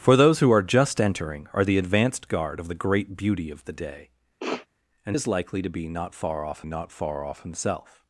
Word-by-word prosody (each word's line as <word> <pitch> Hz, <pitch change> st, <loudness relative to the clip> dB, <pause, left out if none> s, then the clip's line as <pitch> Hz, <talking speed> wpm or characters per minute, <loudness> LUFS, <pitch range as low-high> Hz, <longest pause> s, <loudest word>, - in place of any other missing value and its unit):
For 130 Hz, -, +8 dB
those 155 Hz, +4 st, +8 dB
who 135 Hz, -5 st, +7 dB
are 105 Hz, -3 st, +7 dB
just 130 Hz, +11 st, +4 dB
entering 85 Hz, -8 st, -1 dB
are 100 Hz, -, +4 dB
the 100 Hz, 0 st, +3 dB
advanced 105 Hz, +7 st, +2 dB
guard 80 Hz, -1 st, -3 dB
of 85 Hz, -, -9 dB
the 85 Hz, -, -6 dB
great 95 Hz, +2 st, -1 dB
beauty 100 Hz, -5 st, -2 dB
of 75 Hz, 0 st, -15 dB
the -, -, -8 dB
day, -, -, -11 dB, 1.0 s
and -, -, -3 dB
is -, -, -1 dB
likely 95 Hz, -, -2 dB
to 95 Hz, -, -4 dB
be 85 Hz, -2 st, -7 dB
not 85 Hz, +2 st, -7 dB
far 75 Hz, -1 st, -4 dB
off 75 Hz, +1 st, -9 dB
not 80 Hz, +1 st, -8 dB
far 75 Hz, -1 st, -5 dB
off 70 Hz, -1 st, -10 dB
himself. -, -, -5 dB
90 Hz, 215 wpm, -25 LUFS, 80-105 Hz, 1.0 s, For